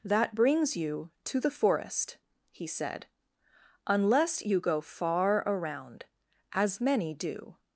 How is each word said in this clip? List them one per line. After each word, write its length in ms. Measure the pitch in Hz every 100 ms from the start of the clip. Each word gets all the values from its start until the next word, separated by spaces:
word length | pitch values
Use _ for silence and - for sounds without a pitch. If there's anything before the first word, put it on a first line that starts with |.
"That 300 | 190 208 233
brings 420 | 214 247 311 302
you 360 | - 156 151 160 _
to 140 | - 262
the 120 | 302
forest," 640 | - 208 160 - - - - _ _ _
he 160 | -
said, 400 | 160 - 143 - - _ _ _ _ _ _ _
"unless 560 | - 202 196 247 330 -
you 180 | 214 190
go 220 | 175 156
far 680 | - - 165 170 190 208 -
around, 580 | 196 160 143 131 113 - _ _ _ _
as 280 | 190 208 -
many 320 | 247 269 160
do." 440 | 147 160 - - - _